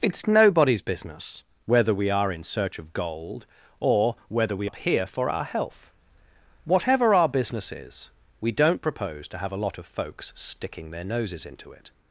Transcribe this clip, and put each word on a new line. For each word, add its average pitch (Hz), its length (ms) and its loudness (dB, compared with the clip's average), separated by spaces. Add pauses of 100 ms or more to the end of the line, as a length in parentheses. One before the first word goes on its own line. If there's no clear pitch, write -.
It's - 240 0
nobody's 170 560 6
business - 600 -8 (240)
whether 113 260 6
we 101 160 0
are 101 220 2
in 82 120 -8
search - 360 -2
of 80 120 -14
gold 87 540 -6 (340)
or 113 360 4 (140)
whether 110 260 0
we 101 120 -4
up 104 100 -4
here 123 300 0
for 127 240 -2
our 143 160 -2
health. - 480 -8 (720)
Whatever 233 480 2
our 170 160 6
business 123 420 -2
is, 69 380 -12 (320)
we 117 100 0
don't 156 300 2
propose 82 480 -6
to 90 80 -10
have 92 160 -4
a 98 40 -6
lot 101 200 -2
of 85 80 -12
folks - 500 -8
sticking - 560 -10
their 85 140 -10
noses 98 400 -4
into 69 280 -16
it." - 180 -20 (200)